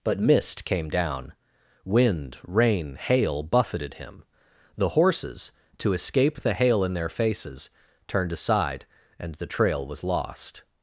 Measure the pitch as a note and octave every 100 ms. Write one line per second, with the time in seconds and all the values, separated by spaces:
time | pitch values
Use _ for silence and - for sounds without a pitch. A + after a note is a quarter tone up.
0 | A2 G2 A2+ C3 - - - F2+ D#2 F2
1 | E2 C2+ C2 - _ _ _ _ F#2 A2
2 | B2 E2+ C2+ - - F#2 A#2+ G2 D2+ C2+
3 | - B2+ F#2 D2 D#2 B2 - E2+ D2 -
4 | - G2+ - _ _ _ _ - F#2 D3+
5 | F#3 - C2+ A#1+ - _ _ _ G#2+ F2+
6 | - C3 C#3+ - A#2+ F#2+ B2+ A2 F#2 F2
7 | E2 - A2+ G#2+ F#2 C2+ - _ _ _
8 | - G2+ F2+ E2+ - G#2+ D2+ C2+ - _
9 | _ _ F2 D2+ - - G#2 D2 C#2 C#2+
10 | F2+ F2 C2+ - - - _ _